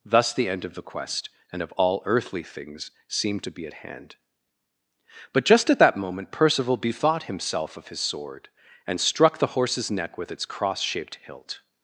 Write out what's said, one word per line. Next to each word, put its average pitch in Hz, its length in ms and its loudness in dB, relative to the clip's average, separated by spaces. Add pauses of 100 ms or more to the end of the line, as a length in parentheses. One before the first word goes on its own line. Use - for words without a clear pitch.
Thus 113 300 4
the 113 160 0
end 92 160 -4
of 87 100 -8
the 90 60 -8
Quest - 480 -8 (220)
and 90 100 -6
of 82 120 -4
all 92 320 2
earthly 98 380 0
things 73 480 -12 (160)
seemed 104 360 -2
to 92 80 -8
be 80 140 -10
at 76 100 -12
hand, - 400 -14 (1160)
but 131 120 2
just 226 240 8
at 294 100 4
that 147 160 8
moment 95 360 -6
Percival 131 460 2
bethought 147 460 0
himself 85 520 -6
of 82 120 -16
his - 120 -12
sword, 71 500 -8 (360)
and 90 140 -4
struck - 380 4
the 127 100 2
horse's 127 440 -2
neck 90 260 -4
with 85 140 -8
its - 140 -8
cross - 360 -4
shaped - 340 -6
hilt. - 460 -16 (220)